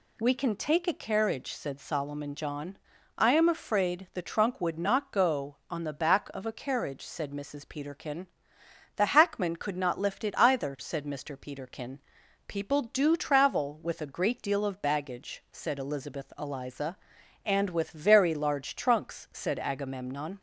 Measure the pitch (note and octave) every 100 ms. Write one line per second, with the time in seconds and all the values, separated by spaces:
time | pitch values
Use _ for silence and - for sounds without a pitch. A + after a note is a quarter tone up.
0 | _ _ A3+ C4 C4+ G#3 - E4 F4 -
1 | - G#3+ G#3+ C#3 - - - C#3 - D3
2 | C#3+ D3 D3 D3 D3 C#3+ E3 F#3+ _ _
3 | _ - A3+ D4+ E4 D#4+ - G#3 F3+ F3+
4 | F#3 - - - A3+ B3 E3+ D#3+ F3+ B3
5 | - G3+ F3+ D3 C#3 - _ E3+ E3 C#3+
6 | D#3+ G3 - F#3+ G#3+ - - C4 D#3 C3+
7 | - - D3 C#3+ C#3+ D3 - D3+ C#3+ C#3
8 | D#3 D3+ F#3 _ _ _ - - _ -
9 | G3+ C#4+ F4 - F3 E3+ - F3+ F#3 -
10 | G3+ - G#3+ - A#3+ C4 C#3+ C#3 - D#3
11 | C#3+ C#3 - C#3 - C#3 B2+ - B2 C3+
12 | _ _ _ _ - G3+ G3 C#4+ A#3 -
13 | D4 E4 - C4+ C#4 G3 C#3+ D3+ E3 D#3+
14 | C#3+ D3+ F#3 B3 G3+ G3+ G#3 F#3 C#3+ D3+
15 | C#3+ B2 - - _ - - C#3 C3+ D3
16 | C3+ C3+ - - C#3+ C3+ B2+ - D3+ F#3+
17 | _ - - _ - G3 G3 E3+ D#3 D3+
18 | E3 G#3+ F3 D3+ D3 C#3+ - - - A#3
19 | - - - - E3+ C#3 - C3+ C3+ C3
20 | B2+ C#3 D#3 G3